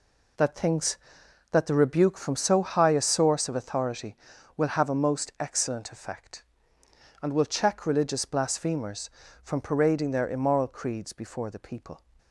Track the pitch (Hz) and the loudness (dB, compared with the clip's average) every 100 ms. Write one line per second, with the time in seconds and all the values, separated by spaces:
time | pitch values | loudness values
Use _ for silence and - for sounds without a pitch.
0 | _ _ _ - 147 - 175 160 - - | _ _ _ -2 -2 0 0 0 -2 -6
1 | - - - _ _ 165 156 147 139 156 | -16 -20 -20 _ _ 0 2 4 4 6
2 | 185 185 - 135 - 190 185 - 165 147 | 4 2 -6 -4 2 2 2 4 4 4
3 | - - 156 151 - 123 - 135 127 117 | 0 2 4 2 -2 -4 -4 -2 -2 -4
4 | 110 - - - - - 156 - 147 139 | -12 -14 -20 -20 -18 -4 -2 0 0 2
5 | 147 143 - _ 147 - - 120 107 - | 2 0 -6 _ -6 -4 -4 -6 -8 -14
6 | - 92 _ - _ _ _ _ _ _ | -12 -12 _ -20 _ _ _ _ _ _
7 | - _ 147 143 147 - 208 - 165 143 | -20 _ -2 0 0 2 0 0 0 0
8 | 147 139 - 143 131 - 165 160 107 104 | 0 -4 -4 -2 -2 -4 -4 -4 -6 -10
9 | - - - - - 143 - 147 151 156 | -14 -18 -20 -20 -6 -6 -2 2 2 2
10 | 143 131 123 127 139 143 127 - 127 113 | 0 -2 -2 0 2 2 0 -4 -6 -6
11 | 104 - 110 - 113 104 - 113 - 80 | -10 -14 -12 -8 -8 -10 -12 -14 -12 -18
12 | _ _ _ | _ _ _